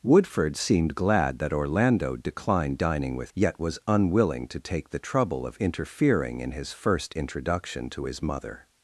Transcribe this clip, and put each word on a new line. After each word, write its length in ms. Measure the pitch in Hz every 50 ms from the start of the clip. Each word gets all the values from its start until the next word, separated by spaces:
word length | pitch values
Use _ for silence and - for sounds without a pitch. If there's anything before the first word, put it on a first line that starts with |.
| -
Woodford 540 | 113 147 196 190 - - - 82 76 71
seemed 380 | - - - 110 85 82 78 71
glad 420 | - 90 98 107 98 78 67 65
that 160 | 62 76 73 78
Orlando 600 | 73 73 71 76 98 117 127 120 92 80 65 65
declined 640 | 60 - 76 - - - - 101 90 78 71 69 65
dining 360 | 90 82 80 73 67 65 65
with 180 | 64 62 -
yet 260 | _ 92 101 85 - -
was 200 | 82 82 76 - _
unwilling 600 | - 107 104 101 87 87 113 110 82 67 62 64 64
to 120 | - 76
take 300 | _ - 87 80 - _
the 80 | - 69
trouble 480 | - - - 135 127 87 69 65 64
of 100 | 62 -
interfering 840 | - 107 90 82 - 78 - - - 151 143 117 82 67 60 60 62
in 120 | 62 64
his 220 | 64 71 69 - -
first 400 | - - 110 95 80 - - -
introduction 760 | 80 73 69 - 73 64 82 85 90 - - - 64 60 64
to 140 | - - 67
his 160 | 65 65 -
mother. 460 | 80 76 71 67 - - - - - _ _ _